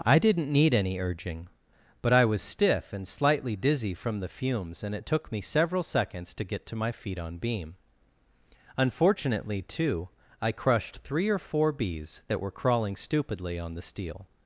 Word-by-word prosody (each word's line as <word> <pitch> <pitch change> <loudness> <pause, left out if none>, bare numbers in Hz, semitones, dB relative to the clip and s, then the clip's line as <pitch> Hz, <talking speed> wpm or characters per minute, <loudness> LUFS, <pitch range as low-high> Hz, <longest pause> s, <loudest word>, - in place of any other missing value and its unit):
"I 135 +8 +8
didn't 170 -8 +3
need 150 +2 +6
any 95 -2 +2
urging; 90 -2 -5 0.5
but 120 - +2
I 125 0 +9
was 110 -3 +1
stiff 105 - +2
and 100 -3 -7
slightly 140 -2 +2
dizzy 115 -2 +1
from 105 +4 -4
the 90 -2 -5
fumes, 105 -11 -4
and 105 0 -3
it - - -8
took 155 -1 -1
me 110 -2 -3
several 170 - +2
seconds 90 - -2
to - - -3
get 95 - -6
to - - -6
my 110 +1 -1
feet 95 -5 -7
on 85 0 -7
beam. 95 -6 -4 1.0
Unfortunately, 130 - +2
too, 95 - -2 0.3
I - - +2
crushed - - +1
three 170 +9 -1
or 210 - +3
four 155 -3 +1
bees 85 - -5
that - - -1
Were 100 - -3
crawling 110 -1 +1
stupidly 95 - -2
on 85 -1 -7
the 85 - -8
steel. 95 0 -7
110 Hz, 180 wpm, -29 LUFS, 90-145 Hz, 1.0 s, I